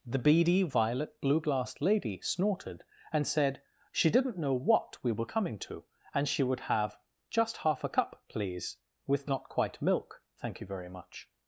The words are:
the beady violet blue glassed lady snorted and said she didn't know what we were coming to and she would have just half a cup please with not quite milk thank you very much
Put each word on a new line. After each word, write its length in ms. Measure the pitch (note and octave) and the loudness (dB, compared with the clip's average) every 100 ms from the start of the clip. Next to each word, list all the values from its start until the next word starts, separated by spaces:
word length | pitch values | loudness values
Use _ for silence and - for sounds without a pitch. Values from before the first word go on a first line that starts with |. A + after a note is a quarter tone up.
the 140 | A#2+ B2 | -4 2
beady 440 | C#3 E3 E3+ F3+ | 4 6 6 4
violet 580 | F3 A#2+ A2 B2+ D#3 _ | 2 2 2 0 -4 _
blue 200 | C#3 D#3 | 2 2
glassed 400 | D#3 C3+ A#2+ - | 2 0 -2 -2
lady 400 | E3 G#3 A2 F#2 | 2 2 0 -6
snorted 640 | - - G3+ F#3 F#2+ F2 - _ - | -4 0 0 0 -6 -12 -14 _ -4
and 140 | D3+ D3 | -2 0
said 340 | - C#3 C#3 _ _ _ | 2 0 -2 _ _ _
she 180 | - D#3+ | 0 4
didn't 280 | G#3+ B3+ F#3 | 4 0 -2
know 160 | C#3+ | -2
what 440 | C3 D3+ A3 - - | 0 4 2 2 -4
we 80 | B2 | -2
were 140 | A2 | -2
coming 340 | A2+ A3 F3+ G#2+ | -2 -2 -2 -4
to 240 | - E2 _ _ - | -8 -10 _ _ -6
and 140 | C#3+ C#3+ | -4 -2
she 160 | - | 0
would 180 | B2+ B2+ | 0 0
have 360 | - A2+ G#2+ - _ _ _ | 0 0 0 -6 _ _ _
just 280 | - A3+ - | -2 0 0
half 260 | D#3 D3 | -2 0
a 60 | C3+ | 0
cup 340 | - A#3 - _ | 0 0 -10 _
please 500 | A2+ G2 F2+ - - _ _ - | -4 -2 -4 -8 -12 _ _ -2
with 200 | C#3 - | -2 0
not 220 | C3+ - | -4 -2
quite 320 | - G#2 - | -2 -2 0
milk 420 | D#3 E3 - - _ _ | 0 0 -2 -20 _ _
thank 240 | A#2 G2 | -8 -6
you 60 | F#2+ | -6
very 220 | F#2+ F2+ | -6 -6
much 400 | F2+ - - - _ | -10 -12 -18 -18 _